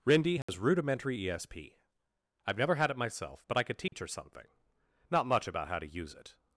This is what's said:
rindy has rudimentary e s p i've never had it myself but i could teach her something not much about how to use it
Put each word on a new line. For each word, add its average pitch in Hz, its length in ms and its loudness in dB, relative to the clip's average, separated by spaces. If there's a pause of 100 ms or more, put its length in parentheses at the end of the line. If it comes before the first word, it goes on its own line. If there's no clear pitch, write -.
rindy 160 360 6
has 92 200 -6
rudimentary 135 640 0
e 92 100 -2
s 85 160 -4
p - 300 -14 (720)
i've 101 120 -2
never 151 180 2
had 151 140 2
it 131 60 -4
myself 107 520 -6
but 120 100 2
i 123 60 2
could - 160 -6
teach - 180 -6
her 87 100 -6
something - 380 -12 (640)
not 160 160 2
much 123 220 4
about 80 200 -4
how 85 120 -2
to 78 80 -8
use 76 260 -8
it - 240 -20 (200)